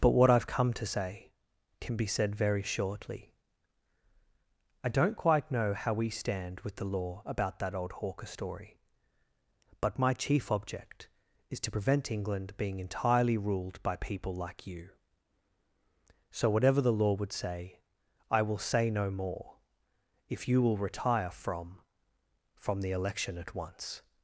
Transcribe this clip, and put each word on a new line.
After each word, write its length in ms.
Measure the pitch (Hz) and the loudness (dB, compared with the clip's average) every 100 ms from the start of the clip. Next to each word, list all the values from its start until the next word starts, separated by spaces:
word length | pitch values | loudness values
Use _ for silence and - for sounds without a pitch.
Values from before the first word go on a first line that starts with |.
But 140 | 123 | 6
what 160 | 123 127 | 8 8
I've 160 | 120 - | 8 4
come 260 | - 123 | 0 0
to 120 | 117 | 0
say 480 | 113 107 92 104 - _ _ _ _ _ | -4 -4 -4 -8 -18 _ _ _ _ _
can 160 | - 110 | -6 -2
be 80 | |
said 300 | 107 - 104 | -2 0 0
very 260 | 104 104 101 | 2 2 2
shortly. 720 | 95 - 98 104 - 101 - _ _ _ _ _ _ _ _ _ _ _ _ _ _ _ | -2 -2 -2 -4 -10 -12 -14 _ _ _ _ _ _ _ _ _ _ _ _ _ _ _
I 60 | 120 | -2
don't 280 | 135 175 214 | 2 2 2
quite 340 | 170 156 - | 4 4 2
know 220 | 123 104 | 0 0
how 220 | 98 - | 0 0
we 160 | 110 113 | 0 -2
stand 480 | - - 98 90 92 | -2 -4 -2 -4 -6
with 160 | 107 | -8
the 100 | - | -6
law 380 | 101 95 90 90 | -2 -2 -4 -6
about 320 | 139 117 98 - | -6 -2 -2 -2
that 140 | 95 | -4
old 200 | 92 90 | -4 -6
Hawker 340 | - 98 - 110 | -4 -6 -6 -12
story, 500 | - 95 90 95 _ _ _ _ _ _ _ _ _ _ - | -8 -6 -6 -12 _ _ _ _ _ _ _ _ _ _ -4
but 160 | 107 - | -4 2
my 160 | 127 | 2
chief 380 | 127 - 143 - | 2 2 0 2
object 580 | 104 - - - - - _ _ _ _ | -2 -2 -12 -12 -20 -20 _ _ _ _
is 100 | 113 | -6
to 100 | - | -4
prevent 420 | 107 104 143 - | 0 2 2 2
England 460 | 110 104 98 95 - | -4 -2 -2 -4 -4
being 240 | 104 95 | -4 -2
entirely 560 | 90 - 120 120 120 113 | -6 -2 4 4 4 2
ruled 440 | 104 95 92 - | 2 0 -2 -4
by 100 | 98 | -4
people 400 | 90 - 98 95 | -4 -4 -4 -4
like 320 | 90 87 - - | -4 -6 -8 -12
you. 240 | 87 85 _ _ _ _ _ _ _ _ _ _ _ _ _ _ | -10 -12 _ _ _ _ _ _ _ _ _ _ _ _ _ _
So 220 | - 113 | -2 2
whatever 300 | 107 131 135 | 6 6 6
the 180 | 123 110 | 2 4
law 140 | 107 | 2
would 180 | 101 101 | 2 -2
say, 480 | - 92 87 90 - _ _ _ _ _ | -4 -6 -6 -10 -16 _ _ _ _ _
I 140 | 113 | 2
will 160 | 107 104 | 2 -2
say 320 | - 120 117 | 0 2 2
no 200 | 107 101 | 0 -2
more 480 | 98 95 - - - _ _ _ _ _ _ _ | -2 -4 -6 -10 -20 _ _ _ _ _ _ _
if 200 | 123 - | -8 2
you 120 | 127 | 4
will 160 | 120 104 | 4 2
retire 540 | 98 - 127 113 90 | -2 -2 0 0 0
from 480 | - - 87 85 92 _ _ _ _ _ _ _ | -6 -6 -4 -8 -14 _ _ _ _ _ _ _
from 280 | _ - 98 | _ -2 -2
the 100 | 95 | 0
election 480 | 92 95 - - 87 | 0 -2 -4 -6 -6
at 160 | 85 | -8
once." 500 | 92 80 - - - _ _ | -8 -8 -10 -12 -14 _ _